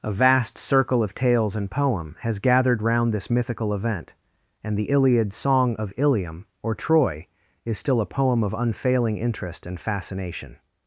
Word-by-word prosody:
A 105 - -3
vast 130 +4 +3
circle 130 -3 +3
of 105 -2 -5
tales 120 -4 +1
and 100 -2 -4
poem 95 - -2
has 115 -3 -2
gathered 125 0 +3
round 115 +1 +1
this 105 -3 -3
mythical 120 -3 -1
event, 105 -3 -4 0.5
and 105 -1 -3
the 105 0 -3
Iliad 125 -7 +3
Song 130 -3 +2
of 110 -3 -6
Ilium, 100 - 0 0.2
or 110 -1 -2
Troy 130 - +1 0.4
is 115 -2 +1
still 130 -5 +1
a 105 - 0
poem 130 -4 0
of 100 0 -3
unfailing 120 0 0
interest 110 -8 -5
and 90 0 -8
fascination. 95 - -5
115 Hz, 165 wpm, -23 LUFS, 100-125 Hz, 0.5 s, vast